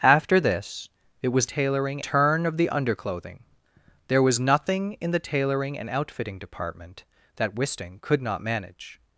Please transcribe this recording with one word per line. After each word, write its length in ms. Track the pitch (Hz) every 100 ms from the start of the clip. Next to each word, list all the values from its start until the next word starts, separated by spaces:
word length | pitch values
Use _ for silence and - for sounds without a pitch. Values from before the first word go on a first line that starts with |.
After 360 | 131 147 - 190
this 500 | 135 90 - - - _ _ _
it 60 | 127
was 180 | 127
tailoring 580 | 117 - 139 139 139 139
turn 460 | - 143 143 160
of 140 | 170 160
the 100 | 170
underclothing; 760 | - 123 104 104 87 92 90 _ _ _ _ _ _ -
there 140 | 131
was 160 | 131 120
nothing 600 | 131 143 - 190 196 214
in 120 | 170
the 80 | 170
tailoring 580 | - 143 139 139 139 143
and 100 | 113
outfitting 500 | 131 151 - 107 95
department 680 | - - 85 87 85 92 _ _ _ -
that 180 | 110
Wisting 440 | 107 139 - 90 95
could 200 | - 147
not 200 | 123 98
manage. 580 | 110 113 90 - - - _